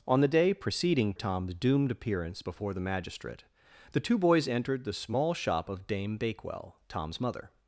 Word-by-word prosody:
On 130 +1 +6
the 145 - +7
day 165 +6 +5
preceding 170 - +1
Tom's 90 -1 -3
doomed 130 +8 +3
appearance 95 -6 -4
before 100 +3 -6
the 95 - -7
magistrate, 90 -2 -6 0.5
the - - +2
two 235 -2 +2
boys 170 -5 +6
entered 125 +1 -1
the 105 - -4
small 140 +9 0
shop 80 - -1
of 95 -1 -9
Dame 105 +1 -3
Bakewell, 115 -1 -6
Tom's 80 +1 -6
mother. - - -4
110 Hz, 170 wpm, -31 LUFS, 95-140 Hz, 0.5 s, the